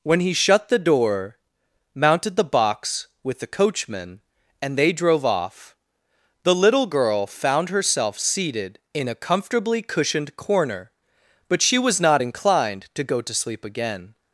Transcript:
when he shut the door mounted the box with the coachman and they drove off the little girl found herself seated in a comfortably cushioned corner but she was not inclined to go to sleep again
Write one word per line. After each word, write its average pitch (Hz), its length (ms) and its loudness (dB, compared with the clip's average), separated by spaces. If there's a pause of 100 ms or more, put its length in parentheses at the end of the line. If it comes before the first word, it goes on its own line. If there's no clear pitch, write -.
when 160 160 2
he 180 140 0
shut 196 360 4
the 240 100 4
door 113 580 2 (560)
mounted 165 420 0
the 214 80 2
box 113 640 -2 (160)
with 131 160 -6
the 123 80 -10
coachman 98 720 -4 (400)
and 139 160 -4
they 151 140 4
drove 165 320 0
off 98 520 -4 (680)
the 180 120 4
little 226 320 4
girl 113 400 0
found 147 420 -2
herself 147 480 -2
seated 113 600 -4 (140)
in 139 140 -4
a 117 80 -6
comfortably 220 680 -2
cushioned 151 560 -4
corner 127 540 -2 (560)
but 175 140 0
she - 160 2
was 240 240 0
not 151 220 4
inclined 123 720 0
to 147 100 -4
go 127 160 -2
to 117 140 -10
sleep 113 320 -6
again 107 480 -8 (200)